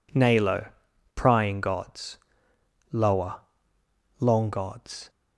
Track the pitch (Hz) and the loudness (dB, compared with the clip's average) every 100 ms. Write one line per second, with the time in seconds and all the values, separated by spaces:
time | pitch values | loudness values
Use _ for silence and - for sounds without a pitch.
0 | _ 139 123 117 101 92 101 _ _ _ | _ 2 4 4 2 -2 -8 _ _ _
1 | _ - 131 117 104 98 98 92 - - | _ 0 2 4 0 -4 -4 -4 -8 -16
2 | - - _ _ _ _ _ _ _ 117 | -18 -18 _ _ _ _ _ _ _ 0
3 | 107 98 90 - _ _ _ _ _ _ | 2 0 -4 -10 _ _ _ _ _ _
4 | _ _ 123 113 110 101 95 117 - - | _ _ 2 2 0 -4 -8 -12 -18 -18
5 | - _ _ | -20 _ _